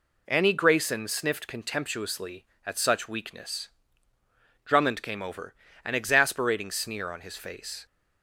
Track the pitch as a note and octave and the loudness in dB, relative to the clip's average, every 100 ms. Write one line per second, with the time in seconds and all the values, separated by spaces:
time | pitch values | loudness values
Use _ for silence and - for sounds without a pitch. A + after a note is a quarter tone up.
0 | _ _ - C#3+ G3 F#3 E3 D#3+ - A#2 | _ _ 0 4 4 6 6 6 2 -4
1 | A2 - D3+ D3 - A#2+ - D3+ D3 A#2 | -4 -2 0 -2 -6 -8 -4 -4 -4 -4
2 | G#2 - F#2 F2+ _ _ - - - A2+ | -4 -6 -8 -10 _ _ -8 0 2 2
3 | - A2 - - - - - _ _ _ | 0 -8 -8 -14 -10 -10 -10 _ _ _
4 | _ _ _ _ _ _ - C#3+ C#3+ A2 | _ _ _ _ _ _ 4 4 4 -2
5 | - G#2 F#2+ F2+ - _ - - - B2 | -8 -8 -8 -8 -14 _ -20 -14 -4 -4
6 | G#2+ C3+ C3+ - A#2+ A2 G2 - - G#2+ | 4 6 6 2 2 2 -2 -6 -4 -6
7 | F2+ E2+ F#2 - F#2 - - - - _ | -6 -8 -12 -12 -12 -10 -12 -12 -14 _
8 | _ _ | _ _